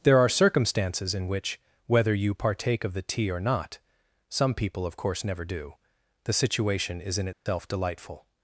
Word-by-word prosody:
There 140 -3 +9
are 125 -1 +7
circumstances 105 - +3
in 95 -3 -4
which, 95 0 -3 0.3
whether 115 -2 +4
you 100 0 +1
partake 110 +3 -1
of 105 -5 -3
the 95 0 -5
tea 105 +2 -1
or 90 -1 -3
not - - -2 0.5
some 135 -2 +2
people 100 -5 -4
of 85 0 -6
course 95 -1 -3
never 95 -4 -4
do, 85 - -8 0.5
the - - -2
situation 95 -5 +1
is 95 +1 -2
in 100 - -2
itself 95 - -5
delightful. 90 -3 -5
100 Hz, 180 wpm, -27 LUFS, 95-115 Hz, 0.5 s, There